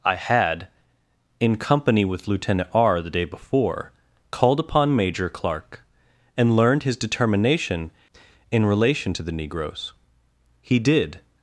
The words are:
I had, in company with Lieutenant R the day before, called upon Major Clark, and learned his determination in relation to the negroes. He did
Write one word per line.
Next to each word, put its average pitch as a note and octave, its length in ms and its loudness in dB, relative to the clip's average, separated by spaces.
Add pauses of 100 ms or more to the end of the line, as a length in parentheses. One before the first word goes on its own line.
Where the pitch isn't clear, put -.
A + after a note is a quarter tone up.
I F#2+ 120 0
had, F2+ 520 -2 (720)
in A2+ 180 2
company A#2+ 480 2
with F#2 220 -6
Lieutenant F#2+ 460 -2
R G#2 300 2
the E2 80 -10
day F2 160 -2
before, - 680 -4 (380)
called C3 280 2
upon D3 380 0
Major F#2 320 0
Clark, - 560 -8 (540)
and A#2 180 4
learned A#2+ 280 4
his B2+ 120 -2
determination G#2 960 0 (600)
in A2 140 2
relation G#2 480 2
to E2+ 120 -6
the E2 100 -6
negroes. D#2 600 -8 (680)
He B2 180 0
did A2+ 400 0 (240)